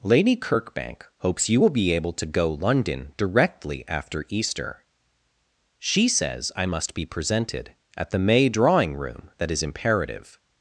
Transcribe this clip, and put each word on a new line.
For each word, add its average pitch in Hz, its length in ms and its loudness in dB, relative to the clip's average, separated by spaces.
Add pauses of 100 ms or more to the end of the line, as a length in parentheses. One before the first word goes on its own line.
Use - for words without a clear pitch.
Lady 165 320 4
Kirkbank - 680 -6 (160)
hopes - 280 -2
you 117 140 4
will 147 100 6
be 107 220 2
able 82 220 0
to - 120 -6
go 82 280 0
London 80 640 -2
directly 95 720 0
after 78 400 -6
Easter. - 560 -6 (920)
She - 300 2
says 62 480 -2
I 92 100 -2
must 85 280 -4
be 85 120 -4
presented 107 680 -4 (240)
at - 140 -6
the 98 80 0
May 113 280 6
drawing 113 480 4
room 69 440 -10
that 82 120 -2
is 76 120 -2
imperative. - 760 -2 (220)